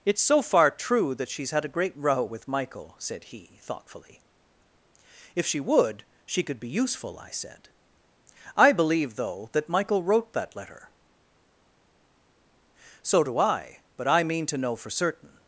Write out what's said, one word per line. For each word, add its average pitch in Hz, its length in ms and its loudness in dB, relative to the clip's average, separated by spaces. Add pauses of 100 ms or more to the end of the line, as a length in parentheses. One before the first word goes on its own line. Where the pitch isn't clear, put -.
"It's 202 180 0
so 294 200 4
far 165 300 4
true 202 440 0
that 123 140 -6
she's - 220 -8
had 151 140 -2
a 135 100 -12
great 175 200 -2
row 139 280 2
with 110 240 -8
Michael," 127 500 -6
said - 280 -10
he, - 360 -20
thoughtfully. - 640 -14 (1120)
"If 170 100 -2
she - 140 -2
would, 139 460 2 (200)
she - 160 -2
could 131 180 -6
be 120 100 -10
useful," 151 500 -4
I - 100 -20
said. - 400 -12 (880)
"I 262 140 10
believe, 160 440 2
though, 107 380 -6
that 151 160 0
Michael 196 320 0
wrote 214 320 0
that - 220 -4
letter." - 340 -14 (2000)
"So 170 220 4
do 131 160 -2
I, 120 420 -2 (160)
but 123 100 -4
I 165 160 4
mean 160 240 -2
to 147 100 -4
know 127 180 -2
for 110 160 -14
certain. - 460 -4 (100)